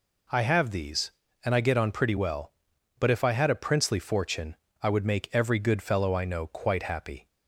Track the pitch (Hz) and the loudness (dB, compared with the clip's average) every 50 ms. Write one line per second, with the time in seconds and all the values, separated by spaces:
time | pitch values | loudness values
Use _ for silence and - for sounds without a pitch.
0 | _ _ _ _ _ _ - 123 113 117 160 175 151 117 98 87 73 71 71 - | _ _ _ _ _ _ 0 0 2 4 2 2 2 0 -2 -4 -6 -4 -6 -6
1 | - - _ _ _ _ _ _ - 120 123 123 117 131 131 120 113 110 - - | -6 -6 _ _ _ _ _ _ -2 2 2 4 4 4 4 4 2 0 0 0
2 | 131 117 104 92 98 85 76 73 73 - _ _ _ _ _ _ _ _ _ _ | 0 0 0 0 -2 -2 -4 -6 -8 -12 _ _ _ _ _ _ _ _ _ _
3 | 123 120 120 - - 123 113 120 151 147 123 - - - 151 151 - - 113 92 | 2 2 2 2 2 0 2 2 2 0 0 -2 0 0 0 0 2 0 -2 -4
4 | - - 110 101 90 - - - 80 78 80 _ _ _ _ _ - 110 104 104 | -2 0 -2 -2 0 -2 -6 -6 -6 -8 -10 _ _ _ _ _ -2 0 0 0
5 | 98 107 104 98 - - - 120 117 113 120 107 104 120 110 98 - - 107 98 | 0 0 -2 -2 -2 0 0 0 2 2 0 0 2 2 0 0 0 0 0 2
6 | 98 95 92 90 92 92 90 82 82 - - - - 110 98 90 - - 87 78 | 2 2 0 0 -2 -2 -4 -4 -6 -8 -10 -4 -2 -2 -2 0 -2 -4 -6 -6
7 | _ - 71 67 _ _ _ _ _ | _ -10 -14 -14 _ _ _ _ _